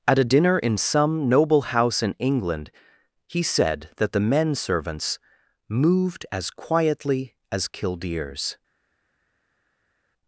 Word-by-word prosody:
At 135 - +6
a 135 - +5
dinner 150 +9 +5
in 115 - 0
some 150 +5 +2
noble 150 +4 +5
house 120 -2 +1
in 105 -4 -2
England 90 - -2 0.6
he 175 +1 -2
said 80 - 0
that 105 -1 -1
the 100 -1 +1
men 150 +6 +2
servants 80 - -3 0.5
"moved 175 +10 +1
as 95 -2 -4
quietly 145 -7 -1 0.2
as 95 -1 -1
killdeers." 85 -8 -5
125 Hz, 115 wpm, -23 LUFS, 95-150 Hz, 0.6 s, At